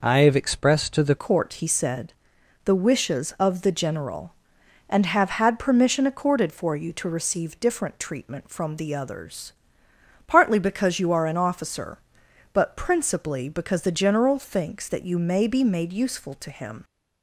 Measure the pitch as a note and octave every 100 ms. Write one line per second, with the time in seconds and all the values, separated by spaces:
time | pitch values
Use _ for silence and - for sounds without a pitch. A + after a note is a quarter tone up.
0 | A#2+ C3+ D3 C3+ - - C#3 D3+ - -
1 | D3 C#3+ - F#3 - - D#3+ - C#3 B2
2 | E3 _ _ _ _ _ - F#3+ G3+ C4
3 | - C#3 D#3 - G3 F3+ G3 E3+ E3 D#3
4 | C3+ D#2 E3+ _ _ _ _ _ - G3+
5 | F3 G3+ F#3+ - A3 A#3 - B3 B3 -
6 | C#4 C4+ C#4+ C#4 E3+ - E3+ D3 E3 -
7 | F3+ E3 - F3 E3 - A#3 - F3+ _
8 | - D3 - C#3 - - D#3+ D#3 D#3 C#3+
9 | B2+ F#2+ E2+ - - _ _ _ _ _
10 | _ _ - D#4+ - G#3 F#3+ - F#3+ E3+
11 | F3 E3+ D#3+ E3+ F3+ F3+ D#3 - D#2 -
12 | _ _ _ _ _ G3+ - - - F4
13 | - E3+ D#3 C3+ C3 E3 - F3+ F#3 E3
14 | G3 G#3+ B3+ C#4 - G3+ D3+ - - -
15 | F3+ F3 E3+ F#3 A3+ B3+ B3+ F3 E3+ F#3
16 | B3+ - - C#3 - - A2 A2 - _
17 | _ _